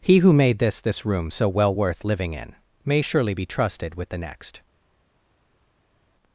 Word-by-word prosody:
He 185 0 +7
who 185 -1 +7
made 130 -6 +5
this 110 -1 0
this 110 -1 -2
room 95 -6 -2
so 105 - 0
well 100 0 +2
worth 95 -3 -2
living 95 -5 -2
in, 75 - -12 0.3
may 145 +1 +2
surely 125 -9 0
be 95 -1 -6
trusted 85 -1 -3
with 90 0 -9
the 90 - -7
next!" 85 -4 -9
105 Hz, 170 wpm, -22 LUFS, 90-120 Hz, 0.3 s, He